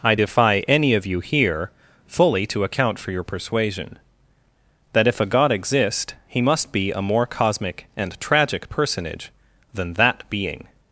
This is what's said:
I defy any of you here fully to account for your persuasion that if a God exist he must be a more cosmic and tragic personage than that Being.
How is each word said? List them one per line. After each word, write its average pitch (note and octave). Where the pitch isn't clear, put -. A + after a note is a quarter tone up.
I A2
defy G#2+
any C#3+
of G2
you F#2
here F2+
fully A2+
to G2+
account G#2+
for -
your F2+
persuasion G2+
that A2
if -
a A2
God B2+
exist G#2+
he -
must C#3+
be G2
a G2
more G#2+
cosmic G#2+
and F#2+
tragic -
personage E2
than F2
that A2+
Being. G2